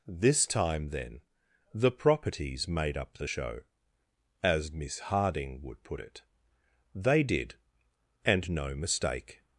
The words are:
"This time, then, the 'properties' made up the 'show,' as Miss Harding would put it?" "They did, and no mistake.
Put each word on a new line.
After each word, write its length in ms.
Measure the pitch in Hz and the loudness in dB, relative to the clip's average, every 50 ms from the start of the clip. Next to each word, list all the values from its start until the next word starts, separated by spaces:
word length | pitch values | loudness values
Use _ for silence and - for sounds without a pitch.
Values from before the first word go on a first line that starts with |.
| _ | _
"This 400 | - 90 82 101 131 147 - - | -10 -4 4 4 6 6 6 2
time, 420 | - - 113 90 82 80 76 76 73 | 2 2 0 2 2 0 -2 -2 -4
then, 320 | 71 69 62 60 57 62 _ _ _ _ _ _ _ _ _ _ - | -6 -6 -6 -8 -12 -16 _ _ _ _ _ _ _ _ _ _ -2
the 180 | 110 120 127 | 2 2 2
'properties' 760 | 123 - - 151 151 151 - - - - 76 67 65 65 - | 2 4 4 4 4 4 0 -6 -4 -4 -6 -6 -4 -6 -4
made 300 | - 85 82 78 76 71 | -2 0 0 0 0 -2
up 220 | - 65 _ _ - | -4 -8 _ _ -8
the 80 | 78 | -8
'show,' 380 | 71 - - 65 60 57 58 - _ _ _ _ _ _ _ _ _ _ _ _ _ _ _ | -6 -4 -4 -6 -6 -8 -10 -14 _ _ _ _ _ _ _ _ _ _ _ _ _ _ _
as 300 | - 92 82 78 78 76 | 2 2 2 2 0 -4
Miss 280 | 76 80 73 67 - - | -6 -8 -8 -8 -8 -12
Harding 640 | - - 101 101 101 95 80 76 67 67 65 65 | -4 0 0 2 2 2 0 -2 -6 -6 -8 -10
would 220 | 71 65 - _ _ | -12 -12 -14 _ _
put 160 | - - - | -10 -10 -10
it?" 240 | 53 - _ - _ _ _ _ _ _ _ _ _ _ _ _ _ _ _ | -10 -14 _ -20 _ _ _ _ _ _ _ _ _ _ _ _ _ _ _
"They 300 | 95 92 123 143 160 147 | -2 2 4 4 4 4
did, 320 | 120 95 65 60 - - _ _ _ _ _ _ _ _ _ _ _ _ _ _ | 2 0 -2 -2 -6 -12 _ _ _ _ _ _ _ _ _ _ _ _ _ _
and 280 | 123 101 92 87 90 | 2 4 4 2 0
no 260 | 85 78 71 69 69 | -2 -2 -2 -4 -4
mistake. 680 | 69 80 82 - - - 71 64 62 - - - _ _ _ _ | -4 -4 -4 -2 -2 0 -2 -2 -4 -8 -14 -20 _ _ _ _